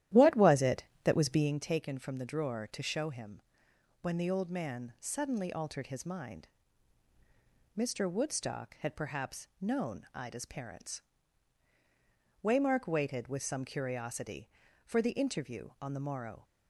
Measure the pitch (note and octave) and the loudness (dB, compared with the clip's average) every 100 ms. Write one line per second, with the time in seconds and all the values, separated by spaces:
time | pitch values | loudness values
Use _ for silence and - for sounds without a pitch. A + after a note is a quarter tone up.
0 | _ G#3+ D4+ B3 F#3+ C#3 C3 - - _ | _ 10 10 10 8 8 4 0 -6 _
1 | - - C#3 D#3 D3 D3 - D#3+ - C3+ | 2 4 4 4 2 0 -2 -2 -2 -8
2 | - C3 B2+ D3+ D3 A2+ G#2+ - C3+ D#3+ | -6 -8 -4 -4 -2 -4 -6 -8 -4 -4
3 | D#3 B2 G#2 G#2 _ _ _ _ _ _ | -4 -6 -12 -16 _ _ _ _ _ _
4 | F3 E3+ F3 F#3+ F3 F3+ D#3 B2 B2 - | -4 0 0 0 0 -4 -4 -6 -8 -10
5 | - - C#4+ A#3 F3+ D#3+ D#3 - B2+ C3 | -8 -4 -2 -2 -2 -4 -4 -6 -6 -6
6 | E3 F#3 B2 E2+ - _ _ _ _ _ | -6 -8 -8 -12 -16 _ _ _ _ _
7 | _ _ _ _ _ _ _ G3+ B3 - | _ _ _ _ _ _ _ -4 -4 0
8 | F#3+ F3+ D4+ - - A#2+ A#2 - D#3 - | -2 0 -2 -2 -4 -6 -10 -6 -6 -4
9 | D3+ D3 C3 - - _ F#3+ C#4 D3+ G2+ | -6 -4 -6 -8 -18 _ -4 -2 -4 -6
10 | - C#3+ B2 A#2+ - - A#2 E2 - - | -12 -10 -10 -10 -10 -10 -10 -12 -12 -12
11 | _ _ _ _ _ _ _ _ _ _ | _ _ _ _ _ _ _ _ _ _
12 | _ _ _ _ G#3 B3+ C#4 B3+ G#3+ D#3+ | _ _ _ _ 2 4 4 2 2 0
13 | C#3+ B2+ A#2 C3+ - C3+ C3 D3+ C3 B2+ | 2 -2 -4 -4 -2 -4 -4 -4 -4 -4
14 | A#2 - A2+ D2 - _ - _ _ A#3 | -6 -8 -8 -10 -12 _ -20 _ _ 0
15 | A#3 - C4+ - C3 A#2 A#2+ - C#3 C#3 | 2 0 0 -2 -6 -8 -10 -10 -6 -4
16 | C#3+ C3+ A#2 E2 - _ | -4 -6 -8 -12 -20 _